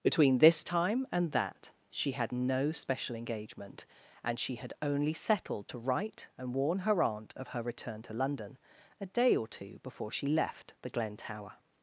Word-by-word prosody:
Between 135 -5 +6
this 155 +1 +9
time 185 +11 +1
and 175 -3 +1
that - - -1 0.2
she 140 - -1
had 120 -2 -2
no 130 +3 +1
special 130 -5 -2
engagement, 110 -3 -7 0.4
and 120 0 -1
she 130 - +1
had 120 - -9
only 145 +1 +1
settled 165 - 0
to 125 - -7
write 135 - -2
and 125 0 -6
warn 155 +8 +1
her 210 -1 +3
aunt 105 -1 -1
of 130 - -9
her 120 -1 -4
return 115 -2 -6
to 110 - -9
London 135 +1 -3 0.4
a 200 - -5
day 240 +7 +4
or 110 - -1
two - - -8
before 105 - -7
she 140 - -2
left 155 +2 0
The - - -6
Glen 110 -3 -3
Tower. 105 -1 -9
130 Hz, 185 wpm, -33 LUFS, 115-160 Hz, 0.4 s, this